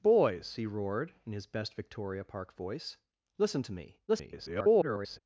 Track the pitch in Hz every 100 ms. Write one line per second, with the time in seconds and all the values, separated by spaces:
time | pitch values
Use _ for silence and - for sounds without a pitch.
0 | 208 226 135 92 - - 110 104 101 104
1 | 165 _ - 104 - 113 104 - - -
2 | 98 95 98 101 92 - 92 139 - -
3 | _ _ _ - 208 147 120 92 76 _
4 | - 220 - - - - 202 220 156 104
5 | 101 -